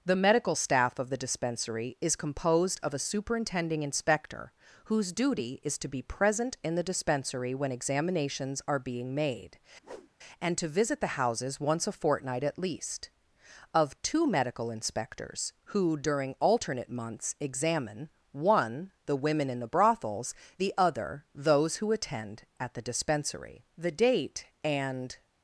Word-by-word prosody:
The 185 +1 +4
medical 195 -1 +5
staff 125 -3 +4
of 135 -1 -4
the 135 - -1
Dispensary 120 -2 -3
is 165 -2 +4
composed 165 +3 +2
of 150 -1 -3
a - - -3
superintending 185 - -1
inspector, 150 +2 0 0.3
whose 215 -4 +1
duty 220 - -1
is 145 -1 -1
to - - -6
be 135 -2 -6
present 215 - +1
in 160 - -1
the 175 +1 +1
Dispensary 140 -8 -1
when 135 0 -2
examinations 140 +1 -1
are 145 -1 +2
being 125 0 -6
made, 130 - -3 0.8
and 170 0 0
to 175 - +1
visit 220 - +1
the 205 -8 -2
houses 125 +3 -1
once 155 +6 +2
a 210 - -1
fortnight 135 -7 0
at 145 +3 -1
least; 185 -2 -5 0.6
of 155 -4 +3
two 320 +1 +3
medical 125 - +1
inspectors, 110 -1 -4
who, 175 -6 +1
during 140 -2 -1
alternate 155 - +2
months, 115 -2 -5
examine, 145 -2 -2 0.2
one 165 - +3 0.2
the 145 - +1
women 150 0 +1
in 125 -1 -4
the 120 - -7
brothels, 125 - +3 0.2
the 190 +1 -1
other 170 -4 +1
those 150 +2 +4
who 215 0 -1
attend 110 - -4 0.2
at 125 - -6
the 120 - -7
Dispensary. 130 0 -2
The 175 +1 -2
date 240 +10 +2 0.2
and 135 -4 -2
145 Hz, 145 wpm, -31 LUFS, 130-175 Hz, 0.8 s, medical